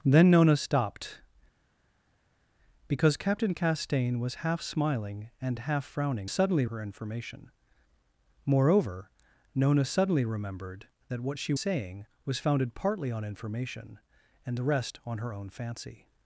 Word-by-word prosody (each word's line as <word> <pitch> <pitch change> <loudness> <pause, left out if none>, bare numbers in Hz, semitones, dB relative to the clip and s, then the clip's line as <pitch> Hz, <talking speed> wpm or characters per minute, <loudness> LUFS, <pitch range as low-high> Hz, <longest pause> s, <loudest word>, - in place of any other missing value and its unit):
Then 160 +6 +9
Nona 165 -3 +8
stopped, 135 -7 -2 1.7
because 145 +1 +3
Captain 200 0 0
Castaigne 145 -8 0
was 125 +6 -4
half 165 +1 0
smiling 110 -9 -3
and 130 -2 -3
half 145 +3 -2
frowning 130 -9 -4
suddenly 170 - +2
her 115 -2 -6
information. 110 +3 -9 1.0
Moreover, 135 - +3 0.5
Nona 140 +1 +4
suddenly 175 -2 +2
remembered 100 -2 -7 0.2
that 125 -2 -5
what 135 +2 -4
she 145 - -1
saying 105 - -4 0.2
was 135 -2 -2
founded 135 -6 +1
partly 195 -9 -2
on 110 -2 -5
information 110 +1 -8 0.5
and 120 -1 -4
the 125 - -3
rest 140 -5 -1
on 115 -2 -6
her 120 +1 -6
own 100 -1 -10
fancy. 115 +3 -10
130 Hz, 130 wpm, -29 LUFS, 110-150 Hz, 1.7 s, Then